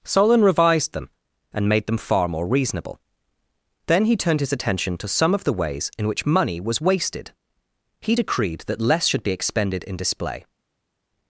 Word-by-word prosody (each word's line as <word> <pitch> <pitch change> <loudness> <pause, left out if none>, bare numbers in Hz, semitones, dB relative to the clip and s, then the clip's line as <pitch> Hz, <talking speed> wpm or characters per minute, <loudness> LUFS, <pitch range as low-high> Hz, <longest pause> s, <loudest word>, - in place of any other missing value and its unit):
Solon 220 +4 +4
revised 170 -5 +4
them - - -8 0.4
and 105 0 -1
made 110 0 +2
them 115 +1 -1
far 95 -4 0
more 85 0 -4
reasonable. 130 -1 -2 0.9
Then 175 +6 +4
he 230 +1 +3
turned 165 -7 +1
his 140 -1 -2
attention 95 -8 -2
to 105 - -9
some 160 - +2
of 200 0 -1
the 145 - 0
ways 75 -7 -3
in 105 - -2
which 110 - -2
money 150 - +1
was 115 - -2
wasted. 185 +2 -1 0.7
He 225 +1 +1
decreed 115 - -1
that - - -5
less 155 +9 +2
should - - +2
be 100 - -2
expended 95 0 -2
in 95 - -8
display 95 - -4
120 Hz, 175 wpm, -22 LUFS, -, 0.9 s, Solon